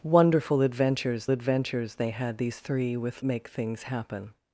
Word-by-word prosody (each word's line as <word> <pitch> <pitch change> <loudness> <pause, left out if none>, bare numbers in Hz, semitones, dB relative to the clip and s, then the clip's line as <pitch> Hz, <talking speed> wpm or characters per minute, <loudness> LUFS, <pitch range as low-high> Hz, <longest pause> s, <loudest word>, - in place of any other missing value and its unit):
Wonderful 160 -4 +6
adventures 130 -3 +1
adventures 125 -3 0
they 115 -2 -2
had, 120 -1 -4
these 120 -1 -3
three, 125 -3 -2
with 120 +2 -5
Make 125 -4 -2
things 115 -3 -6
happen. 110 -4 -7
125 Hz, 145 wpm, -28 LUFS, 115-135 Hz, -, Wonderful